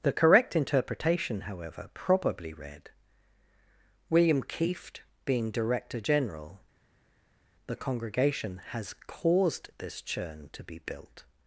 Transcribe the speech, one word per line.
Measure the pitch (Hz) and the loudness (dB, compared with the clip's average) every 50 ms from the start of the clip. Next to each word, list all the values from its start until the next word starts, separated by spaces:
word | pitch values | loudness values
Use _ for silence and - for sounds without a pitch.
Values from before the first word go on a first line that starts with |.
| - | 2
The | 151 - | 0 2
correct | - - 160 180 233 254 - - | 6 6 8 8 8 6 4 0
interpretation, | 165 139 - - 135 - - 117 - - 160 175 175 - - 113 95 | 0 0 2 2 0 0 0 -6 -2 0 0 0 0 -2 -4 -4 -4
however, | - 107 98 87 85 82 - - - - _ | -4 -6 -8 -6 -8 -8 -8 -10 -12 -12 _
probably | - - - 185 185 185 127 92 - 85 80 78 | -10 2 2 2 4 4 0 -2 -2 -8 -10 -10
read: | 78 71 71 73 76 _ - _ _ _ _ _ _ _ _ _ _ _ _ _ _ _ _ _ _ _ _ _ _ _ _ | -10 -12 -12 -12 -14 _ -20 _ _ _ _ _ _ _ _ _ _ _ _ _ _ _ _ _ _ _ _ _ _ _ _
"William | 160 170 170 165 151 135 | 4 6 6 6 4 2
Kieft | - - - - 165 175 180 - - - - - - _ _ _ _ | 2 -2 -2 0 0 0 0 -4 -10 -16 -18 -18 -20 _ _ _ _
being | - 131 120 113 110 | 0 0 0 0 0
Director | 104 120 113 113 123 120 - - - 117 | 0 0 0 0 0 -2 -2 -6 -8 -4
General, | 104 - 147 147 135 101 82 78 76 78 95 - _ _ _ _ _ _ _ _ _ _ _ _ _ _ _ _ _ _ _ _ _ | 0 2 2 2 2 0 -4 -8 -10 -12 -14 -18 _ _ _ _ _ _ _ _ _ _ _ _ _ _ _ _ _ _ _ _ _
the | - 120 | -10 -8
congregation | - - 131 127 117 113 110 - 123 131 147 139 - - 101 92 92 - - | -6 -4 -4 -4 -2 -4 -2 0 2 2 2 2 0 -6 -6 -8 -8 -12 -8
has | - 117 104 - - | -6 -6 -6 -6 -12
caused | _ - - - - - 165 175 185 196 170 - - - - _ - | _ -16 -18 -16 -2 2 2 4 4 4 2 0 -4 -14 -18 _ -10
this | 95 87 - - | -10 -10 -10 -10
churn | - - - - 90 80 78 78 73 71 - | -10 -8 -6 -6 -6 -6 -8 -12 -14 -14 -14
to | - - | -14 -12
be | - 80 80 | -12 -14 -10
built." | _ - 71 71 73 _ _ - - _ _ _ _ | _ -10 -10 -10 -12 _ _ -20 -20 _ _ _ _